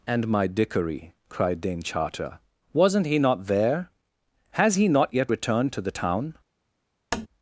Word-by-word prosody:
"And 120 -1 0
my 105 -3 +2
Dickory," 90 -4 -2 0.2
cried 90 -2 -2
Dame 90 -3 -4
Charter, - - -5 0.3
"wasn't 195 +4 +4
he 150 0 +2
not 130 -8 +2
there? 115 - +1 0.6
Has 215 -1 +4
he 205 +2 +4
not 145 -6 +3
yet 130 -2 +1
returned 120 +3 0
to - - -5
the 95 -1 -4
town? 95 - -3
120 Hz, 145 wpm, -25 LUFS, 95-150 Hz, 0.6 s, wasn't